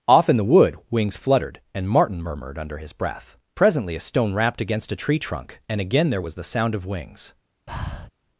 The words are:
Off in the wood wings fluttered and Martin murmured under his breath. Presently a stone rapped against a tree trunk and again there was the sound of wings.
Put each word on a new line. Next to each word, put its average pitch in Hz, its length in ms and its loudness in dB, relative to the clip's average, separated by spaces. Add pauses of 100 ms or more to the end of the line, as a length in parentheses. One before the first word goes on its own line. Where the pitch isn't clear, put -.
Off 139 200 8
in 139 100 4
the 107 60 2
wood 117 360 6 (100)
wings 107 260 0
fluttered 117 460 0 (140)
and 95 120 -4
Martin 107 360 0
murmured 71 340 -8
under 76 220 -8
his 78 120 -14
breath. - 460 -8 (160)
Presently 143 420 2
a 76 40 -6
stone 110 340 0
rapped 113 280 0
against 107 300 -4
a 104 40 -4
tree 151 240 -2
trunk - 500 -8
and 107 100 -2
again 127 300 0
there 101 120 -2
was 85 160 -6
the 87 80 -8
sound 113 300 -2
of 95 120 -6
wings. 90 480 -8 (1080)